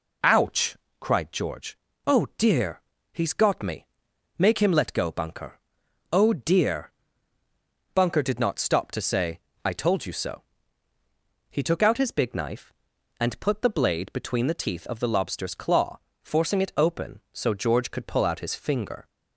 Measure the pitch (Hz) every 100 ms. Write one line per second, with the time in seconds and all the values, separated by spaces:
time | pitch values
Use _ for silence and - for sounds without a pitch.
0 | _ _ 165 208 92 - - - _ _
1 | - 107 78 - 85 - - - _ _
2 | - 269 147 - 226 147 90 80 _ _
3 | _ - 165 - 214 190 98 80 _ _
4 | _ _ _ - 190 220 202 160 123 -
5 | 87 82 80 - 69 - _ _ _ _
6 | _ 180 220 170 - 185 113 78 - _
7 | _ _ _ _ _ _ _ _ _ -
8 | 185 160 139 120 113 - - 147 - -
9 | - 101 87 85 _ _ 95 90 165 190
10 | 95 - 71 - _ _ _ _ _ _
11 | _ _ _ _ _ - 131 165 214 233
12 | 262 - 123 90 73 101 - _ _ _
13 | _ _ 120 - - 208 247 165 113 82
14 | 98 123 - 120 127 170 - 87 - 113
15 | 120 104 92 - 92 - - 170 98 -
16 | _ _ - 156 165 190 190 - 165 -
17 | 62 - _ - 120 104 117 120 120 -
18 | - 131 92 82 - - - 135 104 -
19 | - _ _